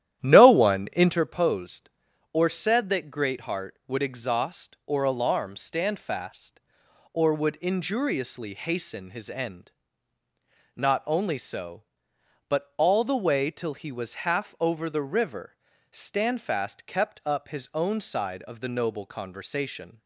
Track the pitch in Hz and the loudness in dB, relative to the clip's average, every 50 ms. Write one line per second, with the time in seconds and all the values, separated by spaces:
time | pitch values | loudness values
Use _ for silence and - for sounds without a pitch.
0 | _ _ _ _ - 131 151 190 240 262 220 139 113 104 98 95 98 - - 165 | _ _ _ _ 4 10 12 12 12 12 12 10 6 6 4 2 -2 -4 2 4
1 | 180 175 - 175 160 - - - 175 160 110 95 90 90 - - _ - _ _ | 4 4 4 2 -2 -2 -2 0 0 0 0 -2 -4 -10 -14 -18 _ -20 _ _
2 | _ _ _ _ _ _ - 160 170 160 - - - 214 226 240 220 185 196 180 | _ _ _ _ _ _ 2 2 2 2 2 0 0 2 2 2 2 0 -4 -4
3 | 147 147 127 147 143 131 135 - - 123 104 95 95 98 _ _ _ - 131 135 | -4 -8 -4 -2 -2 -2 -2 -4 -6 -6 -6 -6 -6 -8 _ _ _ -4 -2 -2
4 | 139 131 127 120 113 123 117 117 127 - - - - - - _ _ - 147 139 | -2 -2 -4 -6 -2 0 0 0 0 -2 -6 -12 -12 -12 -14 _ _ -2 -2 0
5 | 139 135 131 120 120 135 185 165 110 95 98 - - - - 165 175 208 214 - | 2 0 0 0 0 0 0 0 -2 -6 -8 -10 -10 -6 -4 -2 -2 -2 -4 -6
6 | - - 110 92 90 95 - - - - _ _ _ _ _ _ _ _ _ _ | -6 -6 -6 -6 -6 -10 -14 -16 -20 -20 _ _ _ _ _ _ _ _ _ _
7 | _ _ _ 165 160 156 156 156 151 151 151 - 175 180 190 185 151 - 196 240 | _ _ _ 2 2 2 2 2 -2 -2 -2 -2 -4 -4 -2 -2 -4 -4 -4 -4
8 | 285 285 196 135 123 - - - 117 104 98 - - 165 165 - - - - 101 | -2 -2 -2 -4 -4 -6 -8 -8 -10 -10 -10 -10 -6 -4 -4 -4 -4 -8 -8 -10
9 | 95 92 104 120 104 117 101 131 131 110 92 87 - - _ _ _ _ _ _ | -12 -12 -14 -12 -12 -10 -8 -6 -6 -8 -8 -14 -20 -20 _ _ _ _ _ _
10 | _ _ _ _ _ _ _ _ _ _ _ _ _ _ _ - 131 139 135 - | _ _ _ _ _ _ _ _ _ _ _ _ _ _ _ -2 0 0 0 0
11 | - - 156 175 214 190 151 123 - - - 101 90 87 87 104 _ _ _ _ | 0 -2 -2 0 0 -2 -4 -4 -4 -6 -6 -6 -8 -10 -12 -16 _ _ _ _
12 | _ _ _ _ _ _ _ _ _ _ 143 143 - _ _ - 156 175 196 220 | _ _ _ _ _ _ _ _ _ _ -2 -2 -2 _ _ 2 2 4 4 2
13 | 233 226 277 247 196 170 143 135 139 151 160 - - 160 139 - - 151 127 120 | 2 0 -2 0 2 2 2 2 0 -2 -4 -6 -8 -8 -8 -8 -10 -10 -6 -6
14 | 120 - - - - 175 170 190 208 - - _ 165 165 170 151 160 165 147 151 | -8 -8 -8 -6 -2 -2 -2 -2 -2 -6 -6 _ 0 0 0 -2 -6 -4 -4 -4
15 | 143 135 156 220 233 160 113 92 - - _ _ _ _ _ _ _ _ - - | -4 -2 -2 -2 -2 -2 -6 -12 -12 -12 _ _ _ _ _ _ _ _ -12 -10
16 | - - - 202 214 240 254 240 - - 113 101 98 101 - - - - - 185 | -10 -6 -4 -2 -2 -2 -2 -4 -4 -4 -2 -2 -2 -6 -8 -14 -16 -6 -2 -2
17 | 208 - _ - _ 147 147 135 _ - 151 139 123 - - 156 170 196 214 220 | -2 -2 _ -8 _ -4 -4 -4 _ -8 -10 -10 -10 -6 -4 -4 -2 -2 -2 -4
18 | - - - 123 104 92 92 95 - - 120 110 123 123 120 123 120 113 101 107 | -6 -4 -4 -4 -4 -4 -6 -10 -12 -14 -12 -8 -8 -4 -2 0 -2 -2 -2 -4
19 | 98 _ - 113 98 92 90 98 95 - - 143 143 131 - - 87 87 113 110 | -12 _ -10 -10 -10 -10 -10 -12 -10 -6 -6 -4 -6 -6 -8 -12 -14 -16 -18 -20
20 | _ | _